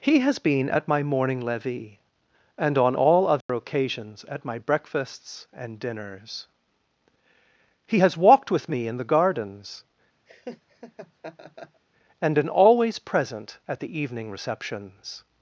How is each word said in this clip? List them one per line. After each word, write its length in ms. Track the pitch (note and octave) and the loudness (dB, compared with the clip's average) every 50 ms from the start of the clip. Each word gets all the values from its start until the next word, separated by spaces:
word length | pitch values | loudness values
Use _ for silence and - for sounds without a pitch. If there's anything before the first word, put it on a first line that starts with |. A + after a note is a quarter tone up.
He 200 | - C#4 D#4 C#4 | 2 4 4 4
has 180 | B3 C#4 B3+ - | 4 2 0 0
been 280 | - E3 C#3+ C3+ C3 | 0 0 2 2 0
at 200 | - - D3+ - | 0 0 -2 0
my 160 | - D3 D3 D3 | 0 0 0 0
morning 380 | D3 C#3+ C3 C3 C3 C3 B2+ | 0 0 0 0 0 -2 -4
levee, 580 | A#2+ A#2+ A#2 A#2 - C3 A#2+ A#2 A2+ G#2+ G2+ _ _ _ _ _ _ _ _ _ _ _ _ | -4 -4 -6 -4 -6 -6 -8 -8 -12 -16 -20 _ _ _ _ _ _ _ _ _ _ _ _
and 180 | - E3 D3 C#3+ | -2 -2 2 4
on 200 | C3+ B2 B2+ C3 | 4 4 4 2
all 320 | - C3 D3 E3+ F3+ F#3+ | 4 4 4 4 4 4
other 260 | F3 D#3 C3 - - B2+ | 2 0 -2 -2 -6 -6
occasions 720 | A#2 _ - - C#3+ C3+ B2 - - G#2+ G#2+ G#2+ - - | -6 _ -4 -2 -2 -2 -2 -4 -8 -10 -14 -18 -18 -16
at 160 | - C#3 C#3 - | -14 -14 -12 -10
my 140 | C3+ A2+ | -10 -10
breakfasts 880 | A#2 A2+ - D3 D3+ - - - D3 C3+ - - - _ - - - - _ _ | -8 -2 -2 -2 -2 -2 -4 -6 -4 -4 -6 -12 -20 _ -18 -18 -18 -20 _ _
and 240 | - B2+ A#2 A2 G#2+ | -14 -12 -12 -10 -8
dinners. 680 | B2+ B2 A2+ G#2+ G#2 G2+ G2 F#2+ G#2+ A2 - - - _ _ _ _ _ _ _ _ _ _ _ _ _ _ _ _ _ _ _ _ _ _ _ _ _ _ _ _ | -8 -8 -8 -8 -12 -14 -16 -18 -16 -16 -16 -16 -16 _ _ _ _ _ _ _ _ _ _ _ _ _ _ _ _ _ _ _ _ _ _ _ _ _ _ _ _
He 140 | _ A3+ G3 | _ 2 4
has 180 | F#3 F3+ - | 4 4 2
walked 340 | E3 F3 G#3 C4 C4 - - | 6 8 8 8 8 6 -2
with 160 | G3 D#3+ - | -2 -2 0
me 220 | - D#3 B2 A#2 A2+ | -2 -4 -4 -4 -4
in 80 | A#2 | -4
the 80 | B2 A#2+ | -6 -2
gardens, 800 | A#2 D#3 D#3 F3 F#3+ F3 C3 G#2+ G2+ G2 G2+ G2+ - - - _ _ _ _ _ _ _ _ _ _ - _ _ B3 - _ _ _ _ _ - - _ - F#3+ E3+ _ _ - D#3+ E3 - - - _ - - _ _ _ _ _ _ _ _ _ _ _ | 2 2 2 2 2 0 -2 -6 -8 -10 -16 -18 -18 -18 -18 _ _ _ _ _ _ _ _ _ _ -20 _ _ -16 -16 _ _ _ _ _ -20 -20 _ -20 -20 _ _ _ -18 -18 -18 -18 -20 -20 _ -20 -20 _ _ _ _ _ _ _ _ _ _ _
and 140 | F#3 D#3 D3+ | 0 2 2
been 120 | D3+ C#3 | 2 0
always 520 | - - - F#3+ G#3+ A#3+ A#3+ A#3 A#3 G#3 - | 2 4 6 8 8 8 6 2 -2 -2 -8
present 600 | _ - - E3+ C3+ - B2 G#2+ G#2+ - - - _ | _ -2 -2 -2 -2 -2 -8 -12 -12 -14 -20 -20 _
at 140 | - C#3+ - | -10 -8 -8
the 180 | - A2+ - D#3 | -8 -8 -6 -6
evening 300 | D3 B2 B2 A#2 A2 A2 | -6 -6 -6 -10 -8 -10
receptions.' 960 | G2 F#2+ - C3 A2 - - - A#2 G#2 G2+ F#2+ F#2+ _ _ - - - _ _ _ _ | -10 -10 -8 -8 -8 -8 -8 -10 -10 -10 -12 -16 -20 _ _ -18 -18 -18 _ _ _ _